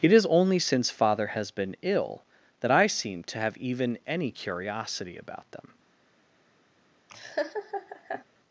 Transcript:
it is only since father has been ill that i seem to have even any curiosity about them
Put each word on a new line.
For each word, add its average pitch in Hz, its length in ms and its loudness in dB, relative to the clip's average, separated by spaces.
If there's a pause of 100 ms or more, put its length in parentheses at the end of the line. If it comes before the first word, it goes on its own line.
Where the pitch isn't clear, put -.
it 160 100 6
is 214 140 8
only 185 320 4
since 127 320 2
father 107 380 2
has 107 240 -6
been 95 320 -4
ill 131 400 -2 (380)
that 120 100 0
i 175 160 6
seem 95 360 -6
to - 140 -10
have 110 200 -2
even 123 500 -2
any 151 240 -4
curiosity 98 840 -8
about - 360 -14
them - 220 -18 (2750)